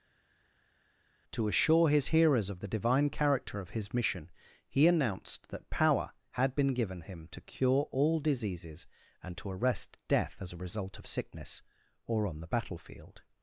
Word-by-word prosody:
To 110 -3 -1
assure 165 +7 +5
his 145 -1 +4
hearers 150 - +4
of 95 -2 -7
the 100 - -6
divine 125 +7 +2
character 140 -8 0
of 95 +1 -11
his 105 -2 -4
mission, 95 -9 -1 0.4
he 145 +4 +4
announced 140 - 0
that - - -9
power - - +2 0.2
had 130 +1 0
been 135 -2 +2
given 95 -8 -3
him 80 -1 -11
to - - -9
cure 130 - +1
all 155 +4 +2
diseases 95 - -1 0.4
and 90 -1 -8
to 100 - -6
arrest 120 +7 0
death - - 0
as 90 -3 -5
a - - -9
result 95 +2 -3
of - - -14
sickness - - 0 0.4
or 110 -2 0
on 80 -5 -6
the 80 - -9
battlefield. 90 -4 -6
115 Hz, 160 wpm, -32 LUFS, 95-140 Hz, 0.4 s, assure